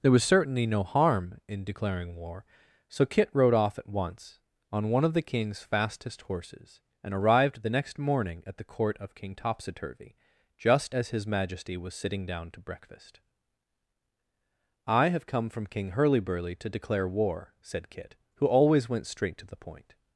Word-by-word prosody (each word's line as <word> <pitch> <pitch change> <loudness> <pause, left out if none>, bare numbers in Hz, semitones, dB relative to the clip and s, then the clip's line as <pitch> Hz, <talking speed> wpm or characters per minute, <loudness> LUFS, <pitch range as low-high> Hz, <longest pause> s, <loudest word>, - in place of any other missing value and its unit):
There 135 - +6
was 125 -2 +8
certainly 135 -11 +4
no 110 -2 +1
harm 100 - +2
in 100 -2 -8
declaring 95 -4 -5
war; 85 +3 -12 0.5
so 140 - +3
Kit 210 +10 +3
rode 130 -3 +6
off 105 -2 +3
at - - -11
once 100 -4 -7 0.3
on 105 +1 -2
one 125 +6 +4
of 165 - +2
the 170 - +3
King's 110 -9 -4
fastest 110 +3 -3
horses, 90 -3 -11 0.2
and 100 - -8
arrived 115 +6 +4
the 110 - -3
next 135 +5 -2
morning 125 - -1
at - - -12
the - - -11
court 110 -2 -2
of 100 0 -13
King 95 -1 -12
Topsyturvy, 115 0 -8 0.4
just 130 - +3
as 125 -2 -1
his 110 -3 -4
Majesty 95 -3 -4
was 90 +1 -10
sitting 100 -1 -5
down 85 -2 -7
to - - -19
breakfast." - - -16 1.7
I 120 +9 +5
have 165 -8 -2
come 115 -3 -2
from 110 -2 -8
King 100 -1 -6
Hurlyburly 95 -11 +1
to 110 - -7
declare 100 -2 -2
war," 105 +2 -2
said - - -8
Kit, - - -16 0.2
who - - -1
always 140 -1 +6
went 115 -2 -3
straight - - -5
to - - -15
the - - -16
point. - - -18
110 Hz, 175 wpm, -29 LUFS, 95-125 Hz, 1.7 s, was